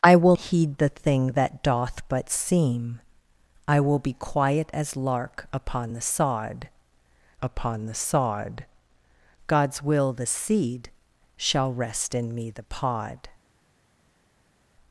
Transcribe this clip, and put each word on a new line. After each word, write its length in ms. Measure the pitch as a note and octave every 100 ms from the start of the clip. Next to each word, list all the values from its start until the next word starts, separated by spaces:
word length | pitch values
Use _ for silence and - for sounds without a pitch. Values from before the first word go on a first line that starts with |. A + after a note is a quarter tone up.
I 120 | F3
will 220 | F3+ F3 F3
heed 420 | - E3+ D#3+ C#3+
the 100 | D3
thing 380 | - D#3 C3+ C3
that 280 | C3 C3 C#3
doth 380 | D3 A#2+ A#2+ - -
but 200 | C3 -
seem; 680 | - - F3+ D3 A#2+ A#2 A#2 _ _ _ _ _ _
I 140 | - D3
will 200 | C#3+ C#3+
be 120 | C3+
quiet 580 | B2+ - D3 C#3 D3 D#3
as 240 | - D3+ C3+
lark 500 | C3 B2 B2+ - -
upon 400 | C3+ - B2+ A#2
the 100 | A#2
sod 680 | - - D3 A2+ A2 A#2+ A#2+ _ _ _ _ _ _ -
upon 420 | B2+ - A#2 A2+
the 100 | A2
sod; 680 | A2 - D3+ B2 G#2 G#2+ A#2 - _ _ _ _ _ _ _ -
God's 360 | D3+ C#3 -
will, 280 | D3 D3+ C3+
the 140 | B2
seed, 640 | A#2+ - - G#3+ B2 B2 - _ _ _ _ -
shall 340 | - C#3+ C3
rest 440 | B2 A2+ - -
in 180 | B2 A#2
me 160 | A#2 A2+
the 160 | G#2+
pod. 640 | - - C3 A#2 G#2 B2 - - _ _ _ _ _ _ _ _ _ _ _ _ _ _ _